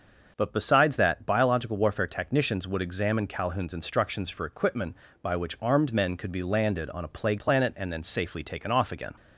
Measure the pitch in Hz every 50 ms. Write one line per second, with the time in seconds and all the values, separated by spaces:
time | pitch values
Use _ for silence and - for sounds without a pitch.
0 | - - - - - - - - 107 - - 107 - - 143 135 151 156 139 -
1 | 101 87 78 - - - 101 113 131 127 123 123 117 110 110 98 107 104 - -
2 | 95 82 - - 90 - 127 147 139 - 110 92 90 90 98 92 92 87 87 92
3 | 104 104 110 113 104 95 - - 92 90 85 101 90 82 92 85 - - - 127
4 | 104 - - 107 95 85 - - 85 73 _ - - 190 - 120 98 82 - -
5 | - - _ _ - 92 87 87 87 85 - - - 117 139 147 156 135 113 107
6 | 98 90 90 90 - 98 87 92 90 90 104 110 110 107 98 87 78 69 - 87
7 | 82 80 - - - 110 107 101 - - 139 131 131 113 - - 98 90 85 82
8 | 80 - - 107 90 - - 82 71 - - 78 - 104 120 127 113 - 92 82
9 | 62 50 - - - - -